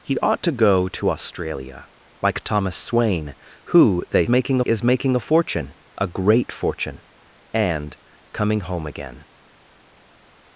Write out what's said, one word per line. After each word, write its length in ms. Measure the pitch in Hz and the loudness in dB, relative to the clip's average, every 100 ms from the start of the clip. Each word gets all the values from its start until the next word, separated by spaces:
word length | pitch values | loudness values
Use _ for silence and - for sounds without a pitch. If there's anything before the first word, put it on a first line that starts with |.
He 160 | - 135 | -4 -2
ought 220 | 202 220 | 0 0
to 80 | - | -2
go 380 | 120 107 95 92 | 2 4 4 0
to 200 | - 98 | -2 -2
Australia, 760 | 80 - - 80 71 65 67 - _ _ _ | 0 -4 -6 -6 -6 -8 -14 -18 _ _ _
like 200 | 98 - | -2 -2
Thomas 340 | - 107 98 | -2 0 0
Swain, 600 | - - 117 117 87 73 - - - | -4 0 2 2 0 -4 -12 -20 -20
who, 380 | - 175 127 87 - | 2 6 6 4 2
they 160 | 95 87 | 2 4
making, 340 | 123 127 131 | 2 2 0
is 220 | 123 110 | 0 0
making 340 | 120 127 135 127 | 2 2 2 -2
a 40 | |
fortune 540 | - 160 170 - 69 - _ - | 2 2 2 -4 -6 -12 _ -4
a 60 | 98 | -4
great 420 | 87 92 117 - | 0 4 4 2
fortune 520 | - 82 - 78 69 - _ _ _ _ | -2 -2 -2 -8 -8 -20 _ _ _ _
and 440 | 113 98 80 73 - _ - _ | -2 0 -2 -6 -12 _ -20 _
coming 300 | - 104 107 | -4 0 0
home 260 | 85 90 76 | -2 -6 -6
again. 380 | 71 67 64 - _ _ _ _ _ _ _ _ _ _ _ _ | -8 -12 -14 -20 _ _ _ _ _ _ _ _ _ _ _ _